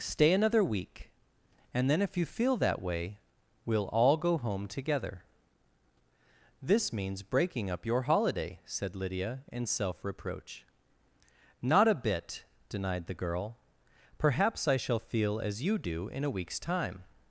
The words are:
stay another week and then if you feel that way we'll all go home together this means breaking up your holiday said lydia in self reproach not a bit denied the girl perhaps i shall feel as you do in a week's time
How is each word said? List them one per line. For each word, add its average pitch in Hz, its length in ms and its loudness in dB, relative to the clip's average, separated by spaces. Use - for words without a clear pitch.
stay 156 320 4
another 208 300 4
week 107 480 -4
and 127 140 4
then 160 120 4
if 196 160 -2
you 175 80 2
feel 247 320 0
that 110 240 2
way 87 380 -2
we'll 107 240 2
all 127 280 4
go 170 200 0
home 101 300 -4
together 131 560 -4
this 190 300 2
means 98 300 -2
breaking 127 480 0
up 90 160 -4
your 120 180 0
holiday 117 640 0
said 95 300 -6
lydia 95 560 -4
in 120 160 -4
self - 360 -4
reproach - 640 -8
not 165 260 6
a 220 80 6
bit 107 500 -4
denied 92 380 -2
the 95 80 -8
girl 90 440 -4
perhaps 156 500 0
i 135 100 4
shall 120 220 0
feel 107 400 0
as 104 220 -4
you 202 160 0
do 85 300 -4
in - 160 -6
a 147 60 -2
week's 95 300 -4
time 107 440 -4